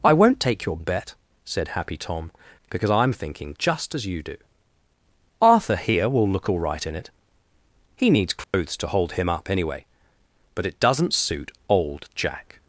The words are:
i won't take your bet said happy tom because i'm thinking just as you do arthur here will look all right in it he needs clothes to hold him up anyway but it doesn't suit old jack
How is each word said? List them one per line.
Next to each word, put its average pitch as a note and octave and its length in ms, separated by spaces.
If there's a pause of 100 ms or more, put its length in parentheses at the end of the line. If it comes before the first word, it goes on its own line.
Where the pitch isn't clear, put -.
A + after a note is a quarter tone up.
i D3+ 100
won't G#3+ 260
take A#2+ 260
your D#2+ 120
bet F2 360 (320)
said - 240
happy E2 260
tom E2 360 (400)
because G2+ 180
i'm A#2 240
thinking D2 460
just - 360
as A#2 120
you F2 160
do D2+ 140 (1040)
arthur A3+ 340
here G2+ 320
will A#2+ 200
look F#2+ 220
all F2+ 100
right D2+ 260
in D#2+ 100
it D#2+ 140 (840)
he B3 140
needs G#2+ 220
clothes - 460
to F2 100
hold F2+ 240
him F2 160
up E2+ 220
anyway E2+ 340 (720)
but F2+ 100
it F2 140
doesn't C3 320
suit - 400 (160)
old D2+ 480
jack - 400 (120)